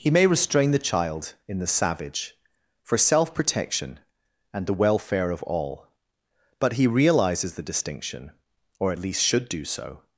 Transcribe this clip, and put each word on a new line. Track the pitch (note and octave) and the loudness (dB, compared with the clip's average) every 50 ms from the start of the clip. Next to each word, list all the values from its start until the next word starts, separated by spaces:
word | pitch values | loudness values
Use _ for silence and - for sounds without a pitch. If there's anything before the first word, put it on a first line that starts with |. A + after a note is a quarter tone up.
He | - D3+ | 2 4
may | D3+ F3 F#3 | 6 6 6
restrain | F#3+ E3+ D#3+ - - - C#3+ C#3 C#3+ | 6 4 2 2 2 4 2 4 4
the | C#3+ C#3 | 2 0
child | - - - F2+ E2+ E2 D#2 D#2+ D#2 - - _ _ | 0 0 0 0 0 0 -4 -6 -8 -12 -14 _ _
in | - G2+ F#2 | -8 -6 -4
the | F2+ | -2
savage, | F2 - - - E2+ E2 - D2+ C#2+ - - - - _ _ _ _ _ _ _ _ _ _ | -2 0 0 0 -2 -2 -4 -8 -8 -8 -8 -8 -10 _ _ _ _ _ _ _ _ _ _
for | _ - A#2+ | _ -2 0
self | A2 - - D#3 D#3 E3 D#3+ - | 2 4 4 4 2 2 0 -2
protection | - - - - A2 - - - - C#2+ C2 C2 - _ _ _ _ _ _ _ _ _ _ | -2 -2 0 -2 -2 -4 -4 -6 -6 -6 -8 -12 -16 _ _ _ _ _ _ _ _ _ _
and | - G2+ F#2 | -8 -6 -4
the | F#2 G2+ | -4 0
welfare | F2+ G#2 G#2+ G#2+ G#2+ - - G#2 F#2+ F2+ F2 | 2 2 2 2 0 -2 -2 -2 -2 0 -2
of | F2 D#2+ - | -4 -6 -6
all, | - E2+ E2 D2+ C#2 C2+ - - _ _ _ _ _ _ _ _ _ _ _ _ _ _ _ | -6 -4 -4 -4 -6 -8 -12 -16 _ _ _ _ _ _ _ _ _ _ _ _ _ _ _
but | C3+ B2 A#2 | -2 0 2
he | B2+ C3+ | 2 2
realizes | B2 A#2 B2+ C#3+ E3 E3 C3 G2 F#2 F2+ - - F2+ - | 4 4 4 4 4 4 4 4 2 0 -2 -4 -6 -8
the | - | -8
distinction, | D#2 - - - - - D2 C2 - - - B1 C2+ D2+ - _ _ _ _ _ _ _ _ _ | -10 -6 -6 -6 -6 -6 -8 -8 -10 -10 -10 -12 -14 -16 -20 _ _ _ _ _ _ _ _ _
or | F#2+ F#2+ | -2 -2
at | F2 | -2
least | F2+ F2+ F#2+ F2+ - | -2 -6 -6 -2 -2
should | - - - B2 B2+ - | 0 2 2 0 0 -2
do | - D#2+ C#2 | -8 -6 -6
so. | - - - - C2 C2+ - _ _ _ | -8 -8 -8 -8 -12 -14 -16 _ _ _